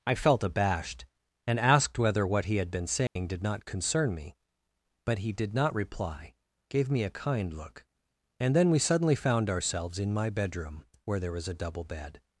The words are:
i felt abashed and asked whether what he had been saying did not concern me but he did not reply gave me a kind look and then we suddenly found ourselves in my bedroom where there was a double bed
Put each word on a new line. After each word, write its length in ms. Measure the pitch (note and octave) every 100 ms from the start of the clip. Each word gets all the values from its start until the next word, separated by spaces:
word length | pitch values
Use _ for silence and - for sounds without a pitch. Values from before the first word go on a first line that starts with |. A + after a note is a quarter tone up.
| -
i 80 |
felt 280 | B2+ D#3+ B2+
abashed 640 | G2 G2+ G2+ E2+ - - - _ _ _
and 140 | - A#2
asked 400 | B2 C#3+ - -
whether 260 | A2+ G#2
what 200 | F#2+ G2+
he 120 | F#2 G#2
had 140 | F2
been 160 | F2+ F2
saying 400 | - B2+ F2+ F2+
did 160 | F2+
not 220 | G#2 G#2
concern 500 | - F#2+ - D#3+ D3
me 200 | E2+ D2 - _ _ _ _ _ _
but 140 | - A2
he 120 | A2
did 220 | G2+ G#2+
not 220 | A2+ D3+
reply 600 | A#2+ G2 - F2+ D2+ D#2+ _ _ _ _
gave 200 | C3+ C3+
me 140 | C3+
a 60 | G2+
kind 440 | - C#3+ B2+ F#2
look 320 | D#2 D2+ - _ _ _ _ _ _
and 160 | B2+
then 140 | D3 F3+
we 80 | D#3
suddenly 360 | - E3+ E3
found 340 | C#3+ C3+ A#2 G#2
ourselves 500 | F2+ - F2+ E2+ F2+
in 140 | G2+
my 160 | G#2 A2
bedroom 560 | G#2 G2 F2 D#2 D2+ - _
where 140 | - G2+
there 120 | F2+
was 160 | E2+ E2+
a 60 |
double 300 | E2+ E2 E2
bed 380 | E2 D#2 C#2+ - _ _